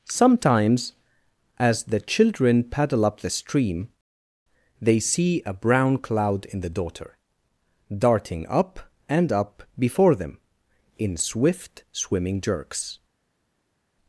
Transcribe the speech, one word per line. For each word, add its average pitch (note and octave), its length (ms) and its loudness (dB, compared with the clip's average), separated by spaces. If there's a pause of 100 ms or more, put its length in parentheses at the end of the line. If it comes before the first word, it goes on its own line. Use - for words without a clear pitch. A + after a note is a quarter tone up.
Sometimes B2 840 2 (640)
as A#2+ 260 0
the G#2+ 160 -2
children B2+ 640 2
paddle C3+ 420 0
up G#2 140 -2
the F#2 100 -8
stream G#2 600 -4 (920)
they A2+ 180 2
see F3 460 -2
a G2+ 80 -6
brown C3 420 2
cloud G#2 500 -2
in F#2+ 160 -8
the F2+ 80 -6
daughter, E2+ 480 -10 (800)
darting G2+ 520 0
up E3+ 320 -2 (300)
and D#3+ 200 0
up G2+ 320 -4 (160)
before D3+ 360 2
them E2 240 -8 (600)
in G2 200 -4
swift - 760 -4
swimming F#2+ 480 -4
jerks. - 600 -8 (1080)